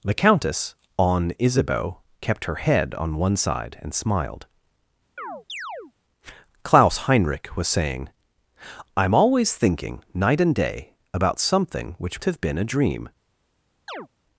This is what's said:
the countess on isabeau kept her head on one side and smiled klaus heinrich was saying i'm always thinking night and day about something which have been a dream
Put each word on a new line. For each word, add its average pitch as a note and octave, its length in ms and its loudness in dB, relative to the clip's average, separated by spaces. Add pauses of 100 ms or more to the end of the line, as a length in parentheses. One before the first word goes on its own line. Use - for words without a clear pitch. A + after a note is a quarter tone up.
the G2+ 120 0
countess - 580 2 (240)
on F2+ 400 4
isabeau F2+ 600 0 (220)
kept - 240 -4
her D#2+ 100 -4
head D#2 400 0
on D#2+ 220 -2
one F#2+ 200 2
side B1 460 -4
and D#2 100 -8
smiled F2 540 -2 (2250)
klaus - 460 4
heinrich F2 480 0
was F2 100 -2
saying C2+ 440 -2 (880)
i'm F#2+ 160 2
always A#3 400 4
thinking C#2+ 520 -2 (100)
night G#2+ 260 2
and E3+ 140 2
day B1 400 -4 (180)
about F#2 280 0
something F2 580 -2
which - 260 -8
have - 160 -2
been D2+ 180 -2
a F2+ 60 0
dream F2 460 -2 (1300)